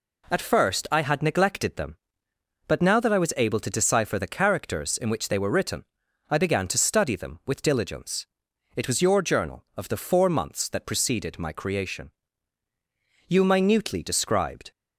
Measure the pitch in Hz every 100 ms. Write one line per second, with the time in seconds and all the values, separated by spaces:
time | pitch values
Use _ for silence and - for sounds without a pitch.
0 | _ _ - 180 - 226 107 - - 156
1 | 143 147 156 180 190 - 98 - 76 78
2 | _ _ _ _ _ _ - 151 180 226
3 | 233 208 170 - 110 107 - 110 - 120
4 | 107 101 92 - 95 85 - 87 73 -
5 | 110 110 - 101 98 165 185 73 - _
6 | _ _ _ 151 170 117 90 - - 220
7 | 185 95 67 76 - 135 151 135 90 71
8 | - - - _ _ _ _ - 123 120
9 | 180 202 170 139 80 62 _ - 95 104
10 | - 180 185 147 69 - - 101 - 107
11 | - 113 85 - 80 - 98 98 95 -
12 | 71 _ _ _ _ _ _ _ _ _
13 | _ _ _ 180 190 190 190 220 - 90
14 | 76 - - 101 76 - - _ _